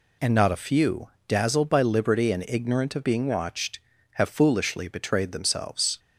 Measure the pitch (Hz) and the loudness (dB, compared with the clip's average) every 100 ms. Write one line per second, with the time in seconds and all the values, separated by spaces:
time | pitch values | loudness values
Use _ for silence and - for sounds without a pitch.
0 | _ _ 123 113 101 87 - 143 143 - | _ _ 2 4 4 2 0 2 2 -2
1 | 113 _ - 104 113 147 151 147 123 110 | -10 _ -2 0 2 0 2 4 4 2
2 | 110 110 117 90 90 120 120 123 135 151 | 2 2 2 -2 -2 -4 -2 -2 -2 -4
3 | 131 117 135 104 85 - - - _ _ | -2 -2 -2 -2 -4 -6 -10 -10 _ _
4 | _ - 101 - 151 110 - - 90 90 | _ -2 -2 4 4 4 -2 -6 -10 -10
5 | - 98 95 87 - - - - - - | -2 -2 -2 -4 -4 -4 -6 -4 -4 -4
6 | _ | _